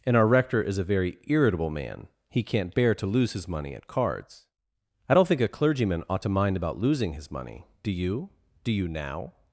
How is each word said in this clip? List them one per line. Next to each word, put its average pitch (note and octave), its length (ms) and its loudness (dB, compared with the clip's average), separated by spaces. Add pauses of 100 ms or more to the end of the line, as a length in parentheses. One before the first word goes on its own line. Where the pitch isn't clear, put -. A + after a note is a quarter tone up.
And A#2+ 140 4
our A2 100 6
rector B2+ 340 4
is G2 160 -2
a G2 60 -2
very F#2 340 0 (100)
irritable G#2 420 2
man; C2 380 -8 (220)
he A#2+ 140 -2
can't F#2 300 -2
bear A#2+ 220 2
to - 100 -6
lose A2+ 280 0
his F#2 140 -8
money D2 280 -6
at - 120 -18
cards. - 600 -4 (600)
I C3 60 2
don't F3+ 140 6
think D3+ 140 2
a A2 60 4
clergyman A#2+ 640 0
ought F#2+ 140 -2
to - 80 -4
mind G2 280 2
about E2 220 -4
losing A2+ 360 0
his C#2+ 160 -14
money; B1 360 -12 (160)
do G#2+ 80 -4
you? F#2+ 400 -4 (320)
do A#2+ 100 -2
you F#2+ 140 0
now? D#2 460 -8 (200)